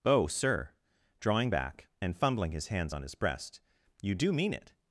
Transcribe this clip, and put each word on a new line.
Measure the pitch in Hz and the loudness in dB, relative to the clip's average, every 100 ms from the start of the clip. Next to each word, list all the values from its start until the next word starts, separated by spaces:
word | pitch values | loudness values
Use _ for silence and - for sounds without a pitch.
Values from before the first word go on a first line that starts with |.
Oh, | 120 139 78 | 6 4 4
sir," | - 131 87 64 _ _ _ _ _ | 0 0 0 -4 _ _ _ _ _
drawing | 110 107 123 | 0 2 2
back, | 82 65 - - _ | 0 -2 -10 -20 _
and | 92 | -4
fumbling | 87 139 120 85 | 2 0 2 -2
his | 78 - | -2 -4
hands | 98 80 | -4 -2
on | 73 | -6
his | 67 | -10
breast," | - 95 65 - - _ _ _ _ | -2 -2 -2 -10 -16 _ _ _ _
you | 196 | -4
do | 95 180 | 0 0
mean | 160 202 | 2 0
it." | - - _ _ | -4 -10 _ _